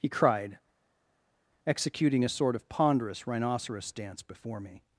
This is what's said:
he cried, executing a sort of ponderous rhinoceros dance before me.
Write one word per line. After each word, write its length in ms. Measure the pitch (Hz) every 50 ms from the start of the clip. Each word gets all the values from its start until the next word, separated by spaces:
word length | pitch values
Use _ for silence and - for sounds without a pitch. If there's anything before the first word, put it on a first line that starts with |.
he 80 | - 139
cried, 480 | - - 165 131 110 104 101 104 101 - _ _ _ _ _ _ _ _ _ _ _ _ _ _ _ _ _ _ _ _ _
executing 580 | 156 143 - - 143 - - 160 147 135 127 123
a 40 | 120
sort 280 | - - 147 127 120
of 140 | 110 _ _
ponderous 580 | - - 156 147 143 127 117 104 92 - -
rhinoceros 680 | 123 120 117 117 120 123 120 - - 110 101 - -
dance 300 | - - 104 98 90 -
before 380 | - - 92 - - 113 113 104
me. 220 | 98 95 95 101 _ _ _